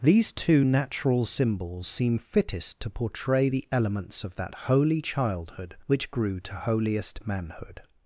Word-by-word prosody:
These 210 - +6
two 150 -5 +4
natural 130 -2 +2
symbols 95 -7 -1
seem 115 +2 +2
fittest 100 - -1
to 115 - -6
portray 130 +6 0
the 130 0 -2
elements 105 -6 -1
of 95 -3 -9
that - - -7 0.2
holy 150 +4 +4
childhood 95 - -4
which 140 -1 +1
grew 105 -8 -2
to 95 +1 -3
holiest 110 +2 -1
manhood. 95 -6 -8
115 Hz, 140 wpm, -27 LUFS, 95-135 Hz, 0.2 s, These